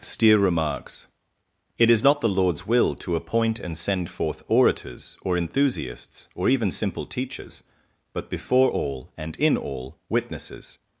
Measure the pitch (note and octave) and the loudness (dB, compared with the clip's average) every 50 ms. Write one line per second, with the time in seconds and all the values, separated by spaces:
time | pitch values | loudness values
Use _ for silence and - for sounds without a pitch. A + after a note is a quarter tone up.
0 | - - - - A2+ G#2+ G#2+ G#2 G2 F#2 E2+ E2 D#2+ D2+ C#2+ C2 - - - - | -6 -8 -2 4 6 6 6 6 4 2 2 2 0 0 -2 -6 -8 -12 -14 -14
1 | - _ _ _ _ _ _ _ _ _ _ _ _ _ _ - A#2 A2+ A#2 G#2+ | -14 _ _ _ _ _ _ _ _ _ _ _ _ _ _ 2 4 4 6 4
2 | A#2 C#3 D3 - - G#2+ F#2+ F#2+ F#2 F2+ E2 C#2+ - G#2 A#2 B2 G#2+ E2 C#2+ - | 4 2 2 4 0 0 2 4 2 2 0 -2 -2 0 2 2 4 2 0 -4
3 | - F#2 E2+ E2 - - - A#2 A2+ A2+ A2 - - F2 D#2+ - - - G2 F#2 | -4 -2 -2 -2 -2 0 0 0 2 0 -2 -2 -4 -6 -4 -2 -2 -2 0 -2
4 | F2 E2 - - E2+ D#2 D2 - - - A2 B2 B2+ G#2+ E2 - - C2+ B1 A#1 | -2 -6 -4 -2 -2 -2 -2 -6 -2 0 2 4 4 4 2 0 -8 -12 -12 -10
5 | - - - - - F#2+ F2+ F2 E2+ D#2+ - C3+ C#3+ C3+ - F2 C#2 B1+ A#1+ - | -10 -12 -12 -6 -4 -2 0 0 0 0 0 0 0 2 0 -2 -6 -6 -8 -10
6 | - _ - - - _ _ F2 F#2 A2 C3+ A#2+ A#2 F#2+ - - A2+ G2 E2 E2 | -12 _ -14 -16 -16 _ _ -2 0 0 2 2 0 -2 0 -2 -4 -4 -4 -4
7 | D2 - - B2 C3 B2+ - - - - - - _ _ _ _ _ _ _ _ | -8 -6 -6 -6 -6 -6 -8 -12 -12 -12 -14 -18 _ _ _ _ _ _ _ _
8 | _ _ _ F2+ E2+ - F#2 F2 - - B2+ B2+ C3 B2 - F#2 D2+ C#2+ C#2 C2 | _ _ _ -8 -6 -4 -8 -8 -2 2 4 4 4 4 2 0 -2 -2 -4 -6
9 | C2 - _ - D#2 D#2+ D#2 - C#3+ D#3 C3+ F#2+ - C#2+ C2+ B1+ B1+ C2+ - _ | -10 -14 _ -8 -8 -8 -4 0 0 0 0 0 -2 -4 -6 -6 -8 -10 -12 _
10 | _ _ A2 A#2 - - E2 D#2 - - C2+ A1 A1 - - _ _ _ _ _ | _ _ -2 -2 -2 -2 -10 -8 -8 -10 -10 -12 -12 -14 -16 _ _ _ _ _